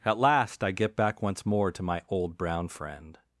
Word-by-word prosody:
At 110 0 +2
last 135 -5 +4
I 95 - +2
get 110 +3 -1
back 105 -1 +1
once 100 -4 -3
more 105 -3 +2
to 90 - -9
my 85 -1 -2
old 90 -3 -2
brown 85 -1 -3
friend. 75 +1 -12
95 Hz, 210 wpm, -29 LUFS, 85-110 Hz, -, last